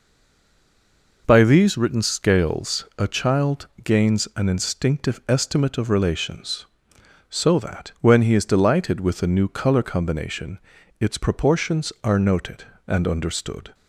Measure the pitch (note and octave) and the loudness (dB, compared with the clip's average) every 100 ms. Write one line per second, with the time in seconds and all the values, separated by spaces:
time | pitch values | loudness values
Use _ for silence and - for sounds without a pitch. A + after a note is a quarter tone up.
0 | _ _ _ _ _ _ _ _ _ _ | _ _ _ _ _ _ _ _ _ _
1 | _ _ - A2+ A2+ D3+ G3+ A#2 A#2 A#2 | _ _ 4 6 8 6 4 0 -2 -2
2 | - - - F#2+ D#2+ - - - - - | -4 -2 2 2 2 -2 -6 -10 -10 -6
3 | G2+ - B2+ C#3 C#3+ C#3 - - - G#2+ | -4 -2 -2 0 -2 -4 -10 -14 0 2
4 | G#2+ G#2+ - - G2 F#2 - - B2+ C#3+ | 2 0 -4 -4 -2 -2 -4 -4 -2 -2
5 | - - - C3 - D3+ C3+ - A#2 G2+ | -4 -6 -2 -2 0 -2 -2 -4 -2 0
6 | F#2 D#2 - - - - - _ _ _ | 0 -2 -8 -12 -12 -12 -14 _ _ _
7 | _ _ _ - D3+ E3+ - - - _ | _ _ _ -2 0 0 -4 -16 -18 _
8 | A#2 A#2 A2+ A2 - G2 G2 D#3+ - F2+ | 6 6 6 2 2 2 4 0 -2 -4
9 | F#2 F2 F2 F#2 G2 - C3 C3+ - F#2 | -2 -2 0 0 0 -2 0 0 0 -4
10 | E2+ D#2 D2+ - D#2 G2 _ - _ _ | -4 -4 -6 -10 -12 -14 _ -20 _ _
11 | G#2+ - - - C3+ E3 - D#3+ D3+ - | -4 -2 -4 0 0 0 -2 -4 -6 -6
12 | - G2+ G2 F#2 - - - _ - F#2 | -2 0 2 0 -4 -18 -20 _ -4 -2
13 | F2 E2 E2 - - - - _ | 0 -2 -4 -8 -10 -14 -16 _